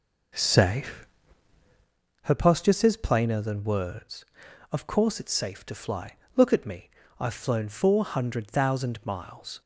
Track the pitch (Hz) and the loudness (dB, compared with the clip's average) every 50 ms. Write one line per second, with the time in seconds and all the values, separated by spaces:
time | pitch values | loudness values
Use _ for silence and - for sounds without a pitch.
0 | _ _ _ _ _ _ - - - - - 131 98 90 104 139 - - - - | _ _ _ _ _ _ -8 -4 -2 4 4 4 4 4 0 -4 -8 -10 -14 -16
1 | - _ _ _ _ _ _ _ _ _ _ _ _ _ _ _ _ _ _ _ | -20 _ _ _ _ _ _ _ _ _ _ _ _ _ _ _ _ _ _ _
2 | _ _ _ _ _ - 147 - - 175 165 - - 202 190 - - 226 208 - | _ _ _ _ _ 0 0 4 6 4 4 6 4 2 4 6 4 2 2 2
3 | - - 123 113 117 117 110 107 104 110 104 104 104 107 104 98 90 87 87 104 | 0 2 2 2 2 2 0 -2 -2 -4 -4 -4 -2 0 0 0 -2 -4 -6 -12
4 | - _ - - - _ _ - - - - - - _ - 143 - - - 214 | -14 _ -20 -20 -20 _ _ -20 -20 -20 -20 -20 -10 _ -6 -6 -6 -2 0 2
5 | 214 226 - - - - - - - 98 98 - - - 92 - - - 107 87 | 2 2 -2 -4 -8 -6 -4 -4 -4 -6 -10 -12 -14 -14 -14 -10 -6 -6 -6 -6
6 | - - - _ _ _ _ - 254 254 247 - - 107 90 90 - _ _ _ | -8 -12 -16 _ _ _ _ 4 6 6 4 0 0 -8 -10 -10 -14 _ _ _
7 | _ _ _ _ 123 120 - - - - 120 113 107 104 - - - 190 202 214 | _ _ _ _ -6 -6 -6 -4 -2 -2 0 0 -2 -6 -4 0 2 4 4 4
8 | 208 - - 143 123 123 113 120 104 - - 143 135 135 135 131 135 123 117 107 | 0 0 -2 -2 -2 -2 -4 -6 -8 -2 -2 0 2 2 0 0 -2 -4 -6 -6
9 | - 107 98 90 87 - - - - - - - _ | -6 -6 -6 -6 -8 -14 -18 -18 -16 -16 -16 -16 _